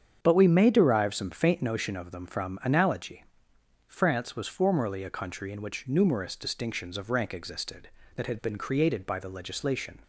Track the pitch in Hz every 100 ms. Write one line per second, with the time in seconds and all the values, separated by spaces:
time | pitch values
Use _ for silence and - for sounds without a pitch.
0 | _ _ 165 170 190 165 226 226 151 110
1 | 104 - 95 - 165 - 120 113 - 92
2 | 90 90 90 - 92 95 123 151 185 95
3 | - - _ _ _ _ _ _ _ -
4 | 180 120 - - 101 - 185 170 110 98
5 | 95 - 92 - 98 104 104 - 127 147
6 | 202 113 90 - - - 117 - 90 92
7 | 98 123 104 90 - - - 85 - -
8 | - - - 110 113 104 - 135 160 113
9 | 92 92 92 92 90 - 143 131 - 110